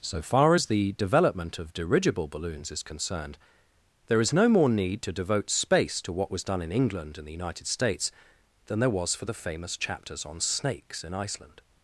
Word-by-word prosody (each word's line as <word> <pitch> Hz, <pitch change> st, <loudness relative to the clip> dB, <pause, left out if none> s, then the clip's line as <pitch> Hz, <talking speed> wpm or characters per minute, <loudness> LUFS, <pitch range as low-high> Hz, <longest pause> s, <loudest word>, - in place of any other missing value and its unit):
So -, -, -5 dB
far 150 Hz, +7 st, +6 dB
as 175 Hz, -5 st, +5 dB
the 100 Hz, -2 st, +1 dB
development 90 Hz, -4 st, +2 dB
of 85 Hz, -1 st, -11 dB
dirigible 85 Hz, -3 st, +1 dB
balloons 75 Hz, -1 st, -8 dB
is -, -, -5 dB
concerned 75 Hz, -1 st, -6 dB, 0.7 s
there 115 Hz, -1 st, +5 dB
is 115 Hz, -, +2 dB
no 210 Hz, +8 st, +6 dB
more 180 Hz, -, +7 dB
need 100 Hz, -1 st, 0 dB
to 100 Hz, -4 st, -4 dB
devote 100 Hz, +1 st, -1 dB
space -, -, +3 dB
to 95 Hz, -, -7 dB
what 95 Hz, +2 st, -3 dB
was 95 Hz, -2 st, -4 dB
done 95 Hz, -2 st, -3 dB
in 85 Hz, 0 st, -8 dB
England 100 Hz, -, -1 dB
and 75 Hz, -, -14 dB
the -, -, -13 dB
United 85 Hz, +1 st, -9 dB
States -, -, 0 dB, 0.6 s
than 105 Hz, +1 st, -3 dB
there 130 Hz, +2 st, +4 dB
was 90 Hz, -7 st, 0 dB
for -, -, -10 dB
the -, -, -5 dB
famous 85 Hz, +2 st, -7 dB
chapters -, -, -5 dB
on 80 Hz, +3 st, -13 dB
Snakes -, -, -1 dB
in 80 Hz, +3 st, -11 dB
Iceland. 100 Hz, +1 st, -7 dB
95 Hz, 200 wpm, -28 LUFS, 85-110 Hz, 0.7 s, more